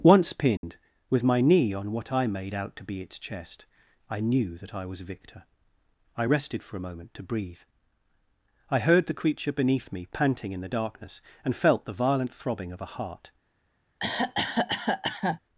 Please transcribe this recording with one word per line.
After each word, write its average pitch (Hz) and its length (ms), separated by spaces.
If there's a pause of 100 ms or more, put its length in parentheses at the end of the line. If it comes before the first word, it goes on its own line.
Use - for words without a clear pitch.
Once 180 300
pinned, 104 440 (320)
with 123 140
my 123 180
knee 139 320
on 98 180
what 113 220
I 131 140
made 98 260
out 101 240
to - 60
be 95 180
its - 160
chest, - 480 (460)
I 107 100
knew 110 380
that - 160
I 95 100
was 92 160
victor. 90 440 (680)
I 117 100
rested 123 420
for - 120
a 92 40
moment 87 340
to 107 80
breathe. 92 380 (1080)
I 127 100
heard 170 260
the 165 80
creature 147 380
beneath 131 400
me 90 140
panting 131 440
in 92 120
the 95 60
darkness, - 520 (240)
and 127 100
felt 143 300
the - 80
violent 127 420
throbbing 98 380
of 90 80
a 92 60
heart. - 440 (2250)